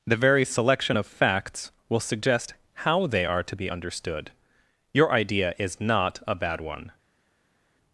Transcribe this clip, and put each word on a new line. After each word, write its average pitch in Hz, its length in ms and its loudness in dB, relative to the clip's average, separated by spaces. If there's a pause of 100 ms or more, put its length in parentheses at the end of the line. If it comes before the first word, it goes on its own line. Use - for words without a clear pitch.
The 113 80 4
very 131 300 4
selection 123 520 0
of 104 100 0
facts - 680 -2 (180)
will 113 100 0
suggest 117 540 -2 (320)
how 175 200 0
they 101 200 0
are 90 180 0
to - 120 -10
be 92 140 -6
understood. 85 640 -8 (640)
Your 151 180 6
idea 101 460 2
is 95 220 -4
not 104 480 2
a 107 80 0
bad 85 240 -4
one." 76 320 -10 (1000)